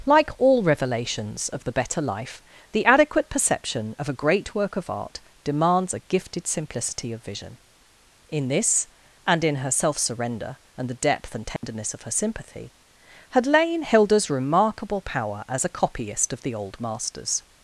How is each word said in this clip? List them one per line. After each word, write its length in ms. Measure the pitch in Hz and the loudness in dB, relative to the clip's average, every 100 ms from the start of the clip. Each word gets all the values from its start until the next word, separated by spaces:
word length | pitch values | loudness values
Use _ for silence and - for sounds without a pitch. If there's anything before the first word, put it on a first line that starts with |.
Like 260 | - 302 302 - | 6 6 4 4
all 240 | 262 254 | 6 6
revelations 840 | 180 143 127 117 120 - 110 117 - | 4 2 2 -2 -4 -6 -6 -6 -6
of 140 | 135 | -6
the 80 | - | -2
better 300 | 127 123 - | -2 -2 -2
life, 400 | 139 98 131 - _ - - | -2 -4 -8 -14 _ -20 -4
the 140 | 214 214 | 4 6
adequate 440 | 269 294 311 - | 8 6 2 0
perception 680 | 277 - - - 120 107 113 | -2 0 0 -2 -6 -6 -6
of 80 | 139 | -6
a 60 | |
great 420 | 131 147 190 151 214 | 0 2 2 0 -4
work 220 | 202 202 | -2 -4
of 120 | - | -6
art 300 | 101 - - - _ | -8 -8 -12 -18 _
demands 500 | - 147 165 180 185 | -4 2 4 4 0
a 60 | - | -8
gifted 480 | _ 190 - 180 - | _ -2 -2 -8 -6
simplicity 640 | - 151 120 - - 120 | -6 -4 -6 -6 -6 -8
of 120 | 113 | -8
vision. 340 | - 101 95 - _ _ _ _ _ _ _ | -10 -12 -12 -18 _ _ _ _ _ _ _
In 180 | 151 131 | -4 0
this, 400 | 165 233 - - _ _ _ - | 0 2 0 -2 _ _ _ 0
and 160 | 170 | 2
in 120 | 160 143 | 2 0
her 160 | 135 | -2
self 260 | - 160 143 | 0 0 0
surrender, 580 | - 120 120 113 - 135 _ - | -4 -2 -4 -4 -8 -12 _ -8
and 100 | 127 | -6
the 60 | |
depth 420 | 120 143 135 - 117 | 0 0 0 -4 -10
and 100 | 110 | -8
tenderness 480 | - - 110 110 | -8 -8 -8 -8
of 100 | - | -10
her 80 | - | -6
sympathy, 600 | - 214 220 - - 117 _ _ _ - - - | -2 -2 -4 -12 -14 -16 _ _ _ -20 -20 0
had 140 | 254 254 | 2 4
lain 360 | 302 330 339 | 4 4 0
Hilda's 480 | 285 220 208 214 - | 4 4 6 4 2
remarkable 720 | 135 131 170 214 - 208 202 | -2 2 4 2 0 -6 -6
power 420 | - 139 107 104 - | -4 -4 -4 -6 -6
as 160 | 127 - | -4 -4
a 40 | |
copyist 640 | - 170 - 107 104 - | 0 -2 -2 -8 -6 -6
of 100 | 135 | -4
the 100 | 131 | -6
old 240 | 110 98 - | -6 -8 -6
masters. 640 | 117 110 - - 120 - _ _ | -6 -6 -8 -8 -6 -6 _ _